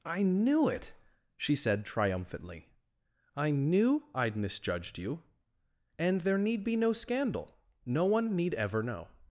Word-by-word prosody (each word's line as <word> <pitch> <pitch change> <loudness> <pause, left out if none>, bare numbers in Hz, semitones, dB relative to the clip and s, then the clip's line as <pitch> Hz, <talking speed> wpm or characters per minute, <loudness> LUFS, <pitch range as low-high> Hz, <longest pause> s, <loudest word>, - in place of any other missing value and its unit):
"I 170 +4 -2
knew 225 +11 +4
it," - - -4 0.4
she 145 - +1
said 105 -7 +1
triumphantly. 90 -5 -4 0.6
"I 150 +1 0
knew 200 - +3
I'd 115 -3 0
misjudged 100 -4 -3
you. 140 - -6 0.8
And 180 +3 +2
there 195 +2 +2
need 215 +1 0
be 230 +1 0
no 225 0 +3
scandal. 240 +1 -2 0.3
No 140 +8 +1
one 220 +1 +2
need 175 0 0
ever 110 0 -1
know!" 120 0 -7
165 Hz, 140 wpm, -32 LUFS, -, 0.8 s, knew